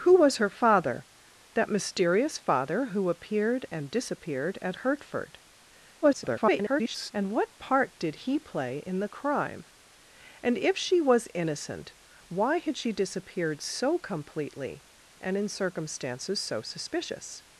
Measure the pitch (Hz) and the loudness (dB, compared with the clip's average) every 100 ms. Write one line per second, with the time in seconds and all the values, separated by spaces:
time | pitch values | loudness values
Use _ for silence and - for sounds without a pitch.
0 | 359 359 285 - 208 - 233 202 147 123 | 10 10 8 6 0 4 6 6 4 -4
1 | - - - - - - 208 202 - - | -8 -20 -20 -20 -4 0 2 0 -2 0
2 | 175 190 269 - - 139 135 180 262 196 | 4 4 2 -2 2 2 2 -2 -2 0
3 | 185 165 - 214 214 254 - 160 143 233 | 0 -2 -2 0 0 -2 -4 -8 -4 -4
4 | - - - 135 156 190 185 190 254 285 | -4 -8 -4 -4 -4 -4 -6 -4 -2 -2
5 | - 127 - - - - - - - - | -4 -8 -8 -16 -20 -20 -20 -20 -20 2
6 | 302 285 - 113 - 294 202 190 226 - | 2 2 -2 0 2 2 0 0 -2 -4
7 | - 208 196 240 427 - - 269 - - | -6 -4 -2 0 -2 -6 0 0 0 -2
8 | 165 147 - 294 - 170 127 139 - 185 | -6 -4 -4 -4 -2 -6 -4 -6 -4 -4
9 | 208 - 285 254 147 - - - - - | -4 -4 -2 0 -2 -6 -16 -20 -20 -20
10 | - - - - 247 240 302 392 - 359 | -20 -20 -20 -4 -2 2 2 0 2 4
11 | 285 240 - 175 165 147 - 90 - - | 6 4 2 -2 -2 -2 -6 -10 -12 -20
12 | - - - 175 233 330 311 262 240 208 | -20 -20 -8 -2 2 2 -2 -4 -4 -2
13 | 190 185 - - 165 151 - - 254 349 | -4 -4 -8 -4 -2 -2 -6 -2 0 0
14 | - 170 143 160 139 - 127 80 - - | -2 -8 -6 -6 -6 -6 -10 -10 -18 -20
15 | - - 190 196 208 - 185 180 156 - | -20 -10 -4 -2 -2 -2 -4 -2 -8 -6
16 | 135 123 - 196 - 117 - - - 330 | -6 -6 -4 -4 -4 -6 -6 -10 -6 -4
17 | - - - - - | -4 -10 -10 -16 -18